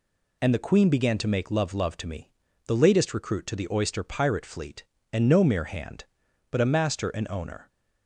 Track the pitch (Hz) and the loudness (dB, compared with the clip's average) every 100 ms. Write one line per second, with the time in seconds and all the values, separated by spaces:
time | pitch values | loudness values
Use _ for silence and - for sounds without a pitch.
0 | _ _ _ _ 127 117 - 202 196 143 | _ _ _ _ 0 0 2 4 4 4
1 | 120 107 110 101 - 107 95 98 87 - | 2 0 0 -2 0 -2 -2 -2 -4 -4
2 | 82 78 - _ _ _ - 117 165 190 | -10 -10 -14 _ _ _ -4 4 6 4
3 | - 113 - 98 - 101 90 107 104 - | 0 -6 -4 -6 -4 -8 -4 -2 -2 -4
4 | 92 - 143 95 - - 76 - _ _ | -8 -2 -2 -2 -6 -12 -12 -14 _ _
5 | _ 113 117 180 175 95 76 87 67 - | _ 0 4 6 4 2 -4 -8 -10 -16
6 | - _ _ _ _ 123 120 156 156 - | -20 _ _ _ _ 0 2 2 0 -4
7 | 101 - 110 98 82 50 - _ _ _ | -6 -4 -6 -6 -8 -12 -20 _ _ _